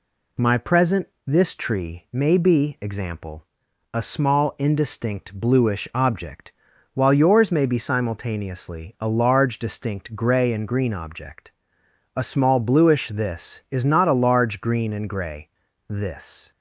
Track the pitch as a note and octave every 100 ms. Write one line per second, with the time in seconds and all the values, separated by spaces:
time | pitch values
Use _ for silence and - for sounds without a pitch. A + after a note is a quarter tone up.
0 | _ _ _ - A#2+ A#2+ - F3 F3 F#3+
1 | - _ - D#3 F3+ - - G#2 E2+ E2+
2 | _ B2 C#3+ F3+ F3+ D#3+ D3 - G2+ G2+
3 | F2+ E2 D#2+ D#2 _ _ _ _ _ A#2
4 | - - C#3 C#3+ D3 - C#3+ D3+ D3 -
5 | A2 G2+ - G2 A#2 C3 A2+ G2+ - B2+
6 | C3 G#2 D#2+ C2+ - _ _ _ _ -
7 | C3+ C#3+ D#3+ G#3+ A3 E3 C3+ A#2+ - B2+
8 | A#2+ A2 A#2+ G#2+ G2+ F2+ - E2 E2+ -
9 | A2+ A2+ A#2+ C3 C3+ - A2 - A#2 G2
10 | - A2 A#2 B2+ B2 A2 G#2+ B2+ B2+ G2
11 | D#2+ D#2 D2+ - - _ _ _ _ _
12 | _ - - C#3+ C3 C3 A2 C#3 E3 D3
13 | - G#2 G#2 E2+ - - _ C3 C3+ D#3
14 | F3+ C3 B2 B2 A#2+ G2+ A#2 A#2 A2+ G#2
15 | G#2 G2 E2+ D2+ D2+ _ _ _ _ G2+
16 | G2+ C#2+ - - - _